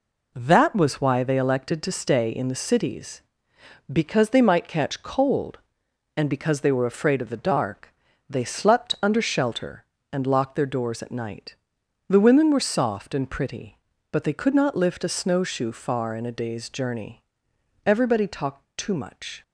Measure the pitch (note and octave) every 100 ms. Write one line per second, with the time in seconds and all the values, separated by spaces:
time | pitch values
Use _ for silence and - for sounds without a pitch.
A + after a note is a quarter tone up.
0 | _ _ _ B2+ A#2+ F#3+ A3+ A3+ D3 -
1 | C3+ B2 B2+ C3 C3 C3 - E3 F#3 -
2 | - C#3 A2+ - B2+ C3 - A#3+ D3 G#2
3 | - - _ _ _ _ - - - C#3
4 | D#3 A3 G#3+ C4 A#3 F3 - D#3+ C3+ -
5 | - - C#4 C#3+ E2+ - _ _ _ _
6 | _ - D3+ C#3 D#3+ C#3+ D3 C3 A#2+ -
7 | D#3+ C3+ A#2 A2+ - - G#2 G#2 - _
8 | _ _ _ C3+ A#2+ - G3+ A#3 - -
9 | G3+ A3 - - B2 - D2 - _ _
10 | _ C#3+ C3 C3 C3+ - C#3 C3+ A#2+ A2+
11 | - B2 A2 - - _ _ _ _ _
12 | _ G3 A3 C4+ D#4+ C#4 - - B2 G2
13 | - C#3+ C3 - C#3 A2+ G#2+ _ _ _
14 | _ D#3 D#3 D3 C#4 C#4 C#4+ - F3+ -
15 | F#3 - G3 F3+ F3+ - A#2 A#2 - A#2+
16 | A2+ A2 A#2+ A#2 A#2 A#2 A#2 - B2+ A#2
17 | G2+ - _ _ _ _ _ _ - G#3+
18 | B3 A3+ G3+ - C#3+ - _ - - F3
19 | G#2+ _ - - _